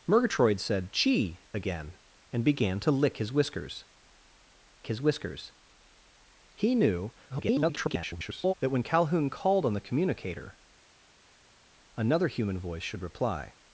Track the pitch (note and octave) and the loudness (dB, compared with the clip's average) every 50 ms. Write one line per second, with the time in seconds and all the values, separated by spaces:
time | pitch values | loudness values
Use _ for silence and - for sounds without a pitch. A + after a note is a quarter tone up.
0 | _ - G3+ A#3 B3+ A3+ - - B2+ A2 G#2 F#2+ - - G#2+ G2 F2+ F2+ - - | _ 4 4 4 4 2 4 4 6 4 4 2 0 0 0 0 0 -2 -2 0
1 | - C4+ C4+ F#3 A2 F2 F2+ - - - - G#2+ F2+ G2 F2 E2 D2+ D#2 E2+ - | 2 2 2 2 0 -2 -4 -10 -16 -8 -8 -4 -2 -2 -4 -4 -8 -12 -14 -18
2 | - - - - _ - - A#2+ A2+ D3 C#3+ C#3 A#2 F#2+ F#2 G2+ - D#3+ C#3+ C3 | -20 -20 -20 -20 _ -6 -4 2 2 2 2 4 2 2 2 0 2 2 2 4
3 | D3 C3 - - A2 G#2+ B2+ D3 C#3+ - - F2+ D#2 - - - - _ - - | 2 0 0 -2 -6 0 2 0 0 0 -2 -8 -8 -8 -12 -14 -18 _ -20 -20
4 | - - - - - - - - - _ - - - - - - - - A2+ A2 | -20 -20 -20 -20 -20 -20 -20 -20 -20 _ -20 -20 -20 -20 -20 -16 -6 -6 -6 2
5 | C#3 D3+ D3 - - F2+ D#2 - - - - - - - - - - - - - | 2 0 0 0 -6 -10 -10 -10 -14 -16 -20 -20 -20 -20 -20 -20 -20 -20 -20 -20
6 | - - _ - - - - - - - - - - A#3 B3+ A#3+ F3 A2+ F#2 E2+ | -20 -20 _ -20 -20 -20 -20 -20 -20 -20 -6 -2 0 2 4 4 4 4 2 0
7 | F#2 A#2 - - - - C3 C3+ - G#3 B3 G3+ D3+ E3+ D3 - - D#3+ - - | -4 -8 -10 -14 -16 -10 -8 -4 0 0 2 2 2 0 0 -2 -4 -2 -2 -2
8 | E3 - E2+ E2+ - - - - - F#3 F#3+ - - C3 C3+ B2+ A#2 - - E3 | -4 -6 -8 -8 -8 -10 -8 -2 -2 -2 0 0 0 0 0 0 0 2 2 2
9 | E3+ D3 E3 E3 D3 C3+ - - - F#3 G3 G3 E3 A#2+ G#2 G2+ - - A#2+ C#3+ | 4 4 2 2 0 0 -2 0 0 2 2 4 2 2 0 0 -4 -2 0 0
10 | F#3 F3+ B2 - - F#2 E2+ - - - - - - _ - - _ _ _ _ | 0 0 -2 -2 -4 -8 -8 -8 -10 -14 -16 -20 -20 _ -20 -20 _ _ _ _
11 | _ _ _ _ _ - - _ - - - - - - - - - - - - | _ _ _ _ _ -20 -20 _ -20 -20 -20 -20 -20 -20 -20 -20 -20 -14 -4 -2
12 | A2 A2 D3+ E3+ F#3 C#3+ - - A2 G2+ F#2+ F#2 F#2 F2 E2 E2+ - - - F2+ | 0 2 2 2 2 0 0 -2 -2 -2 -2 -4 -6 -6 -6 -6 -6 -8 -8 -8
13 | F2+ E2+ - - C3 A2+ F#2 D2+ B1 G1+ - - - - | -8 -10 -4 -4 -2 -2 -2 -4 -8 -12 -16 -20 -20 -20